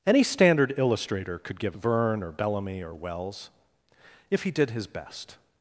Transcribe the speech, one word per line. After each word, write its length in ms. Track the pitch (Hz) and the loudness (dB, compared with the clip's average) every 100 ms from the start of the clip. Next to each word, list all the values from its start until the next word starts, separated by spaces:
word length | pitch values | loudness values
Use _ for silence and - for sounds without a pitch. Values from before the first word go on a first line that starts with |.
Any 180 | - 277 | 6 4
standard 500 | 254 - 185 156 135 135 | 4 6 6 6 2 2
illustrator 600 | 131 110 - 98 92 87 | 2 0 -2 -6 -4 -10
could 220 | - 98 | -10 -6
give 180 | 104 | -6
Verne 480 | 90 117 117 113 107 | -2 0 2 2 0
or 100 | 87 | -6
Bellamy 500 | 78 104 104 98 95 | -4 -2 -2 -4 -8
or 120 | 85 | -10
Wells 560 | 82 87 87 92 101 - _ _ _ _ _ - - _ | -10 -8 -6 -8 -10 -18 _ _ _ _ _ -20 -20 _
if 120 | 196 | -2
he 80 | 196 | -2
did 200 | 156 135 | 0 0
his 160 | 113 98 | 0 -8
best. 500 | 87 76 - - - _ _ | -12 -14 -16 -18 -20 _ _